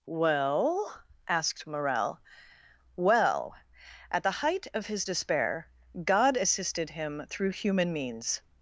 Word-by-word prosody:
"Well?" 160 Hz, -, +1 dB, 0.2 s
asked 165 Hz, -3 st, 0 dB
Morrel. 145 Hz, -3 st, -1 dB, 0.8 s
"Well, -, -, +3 dB, 0.5 s
at 175 Hz, -, -1 dB
the 195 Hz, -, +4 dB
height 315 Hz, -, -1 dB
of 215 Hz, -1 st, -3 dB
his 210 Hz, -3 st, -2 dB
despair 185 Hz, -4 st, -1 dB, 0.4 s
God 235 Hz, +9 st, +5 dB
assisted 175 Hz, -5 st, +1 dB
him 150 Hz, -2 st, -7 dB
through 195 Hz, -1 st, -2 dB
human 185 Hz, -3 st, 0 dB
means. 120 Hz, -7 st, -3 dB
175 Hz, 110 wpm, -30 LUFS, 150-205 Hz, 0.8 s, God